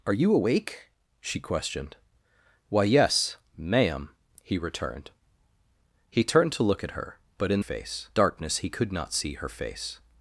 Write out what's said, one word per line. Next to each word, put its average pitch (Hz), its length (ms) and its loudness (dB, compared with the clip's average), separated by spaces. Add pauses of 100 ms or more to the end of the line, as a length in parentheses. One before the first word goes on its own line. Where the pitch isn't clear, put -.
"Are 101 60 2
you 165 200 4
awake," 135 560 0 (300)
she - 200 -6
questioned. - 560 -6 (720)
"Why, 101 160 4
yes, - 520 4 (180)
ma'am," 80 540 0 (320)
he - 160 -2
returned. 73 540 -8 (960)
He 117 140 2
turned 160 300 4
to - 100 -2
look 101 200 2
at - 140 -8
her, - 220 -12 (180)
but 95 140 0
in 101 100 2
face - 580 -6
darkness 82 400 2
he - 120 -4
could 107 220 -4
not 82 220 -6
see 73 200 -4
her - 160 -8
face. - 500 -10 (200)